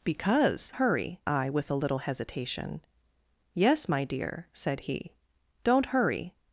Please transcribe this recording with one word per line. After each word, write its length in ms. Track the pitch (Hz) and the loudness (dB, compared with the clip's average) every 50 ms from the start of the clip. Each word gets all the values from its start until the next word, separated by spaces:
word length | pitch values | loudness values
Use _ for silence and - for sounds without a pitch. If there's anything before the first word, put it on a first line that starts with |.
| _ | _
"Because" 680 | 180 156 - - 190 226 294 285 147 87 - - - - | -2 -2 0 2 2 4 6 6 4 2 0 -6 -8 -2
hurry 460 | - 262 240 170 113 - - 175 - _ | 0 2 2 2 0 -2 -4 -8 -6 _
I 240 | - 147 139 131 135 | 0 0 0 0 0
with 200 | 139 151 147 - | 0 -2 0 0
a 60 | 143 | -2
little 240 | 143 139 139 135 135 | 0 0 0 0 0
hesitation. 800 | - - 131 - 113 - - - 123 - - - - - - 165 _ _ _ _ _ _ _ _ _ _ _ _ _ _ _ | -2 -4 -4 -4 -6 -6 -6 -6 -6 -6 -6 -6 -6 -8 -8 -10 _ _ _ _ _ _ _ _ _ _ _ _ _ _ _
"Yes, 340 | 170 185 240 311 - - - | 2 4 4 4 2 0 -2
my 140 | 151 139 139 | -2 -2 -2
dear!" 440 | 131 135 131 - - - 165 170 _ _ | -4 -4 -6 -6 -6 -6 -10 -12 _ _
said 280 | - - - 139 139 | -6 -4 -4 -4 -4
he. 300 | - - 135 - - - _ _ _ _ _ _ _ _ _ _ _ | -6 -6 -6 -6 -8 -12 _ _ _ _ _ _ _ _ _ _ _
"Don't 240 | 233 247 269 262 | 4 4 4 4
hurry." 460 | - - 262 226 151 107 - - 180 _ _ _ _ | 2 2 2 2 2 0 -2 -4 -10 _ _ _ _